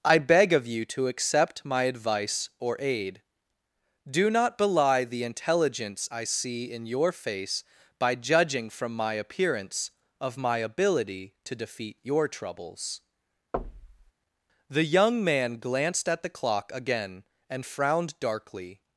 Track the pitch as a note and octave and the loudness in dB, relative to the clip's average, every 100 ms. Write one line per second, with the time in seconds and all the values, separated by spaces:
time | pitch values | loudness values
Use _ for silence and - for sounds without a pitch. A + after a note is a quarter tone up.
0 | D#3 D#3+ C3+ E3+ G3+ D#3 A#2+ A#2 A2+ - | 6 4 8 6 8 4 2 -4 -4 -2
1 | B2+ B2 - D3+ E3 - C#3+ B2+ B2+ B2 | -2 -2 0 2 2 -2 -2 0 0 0
2 | A2+ G#2+ G#2 - - _ A#2+ - C#3 A#2+ | -2 -2 -2 -4 -6 _ -4 -2 -2 -2
3 | F#2+ F#2 _ _ _ _ _ _ _ _ | -4 -8 _ _ _ _ _ _ _ _
4 | - C#3+ G#3 A3+ A#3+ - G#3 E3+ C#3 C3 | -4 2 4 4 0 2 2 4 4 4
5 | B2 A#2+ A#2+ A2+ - E3+ D3+ A#2+ G#2+ G2 | 2 -4 -6 -4 0 2 2 0 -8 -6
6 | - A#2 A2+ - B2+ A#2+ A#2+ A#2 A2+ B2 | -8 -6 -4 -4 -4 -6 -8 -10 -6 0
7 | E3+ F3 - G2 G2 - - _ _ _ | 0 0 -6 -4 -4 -6 -8 _ _ _
8 | B2 B2+ A#2 D#3+ E3+ C3+ A2 - A#2+ A2+ | 0 0 4 4 4 0 -6 -6 -6 -2
9 | A2 G#2+ G#2 - F#3 A#2 G2 - - _ | -2 -2 -6 -2 0 0 -6 -8 -8 _
10 | _ _ C3+ B2 B2+ A#2 A2 A2 G3+ D#3+ | _ _ -8 -4 -2 0 -2 0 2 2
11 | G2+ F#2+ F#2+ _ - A#2+ A2+ - G#2+ - | 0 -6 -12 _ -12 -8 -8 -8 -12 -10
12 | B2 D3+ D3+ - G2 F2 F2 F#2+ - - | -2 0 0 -4 -10 -10 -14 -10 -10 -12
13 | _ _ _ _ _ - - - - - | _ _ _ _ _ -6 -6 -14 -20 -20
14 | _ _ _ _ _ _ _ C#3 D#3+ F3 | _ _ _ _ _ _ _ 0 4 6
15 | A3 A#3+ F#3 C#3 A#2+ A#2 B2 B2+ D#3 F3 | 6 4 2 2 0 -4 -2 0 0 -2
16 | - E3+ F3 - B2+ G#2 - C3 B2 A#2 | -2 -4 -6 -4 0 0 -2 -8 -2 -2
17 | G2 F#2 _ _ _ C3 B2+ - C#3 D#3+ | -4 -12 _ _ _ -10 -8 -2 0 2
18 | F3 - A#2+ A2 - G2+ F2+ G2 _ | -2 -4 -4 -4 -8 -12 -12 -16 _